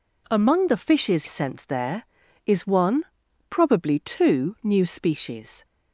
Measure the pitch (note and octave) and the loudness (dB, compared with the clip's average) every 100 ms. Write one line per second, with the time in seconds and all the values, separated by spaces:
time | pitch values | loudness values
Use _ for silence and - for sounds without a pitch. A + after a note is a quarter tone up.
0 | _ _ _ A3 G#3+ E4+ F#4 A3 - D#4 | _ _ _ 2 4 2 2 0 2 0
1 | - E3+ - - C#3 - - C3 B2 F#3+ | 2 -2 -2 -6 -6 -6 -6 -4 -4 -6
2 | _ _ _ _ - G3 - F#3+ F3+ C4+ | _ _ _ _ -2 -2 2 2 2 0
3 | - _ _ _ _ - E4 G3 D3+ D3 | -4 _ _ _ _ 0 2 2 0 -2
4 | - - E4+ C#3+ C#3+ A3 G#3+ G3+ F3+ - | -4 0 2 2 -2 -4 0 0 0 -2
5 | E3+ D3+ - A2+ A2 - _ _ _ | -4 -2 -6 -12 -14 -18 _ _ _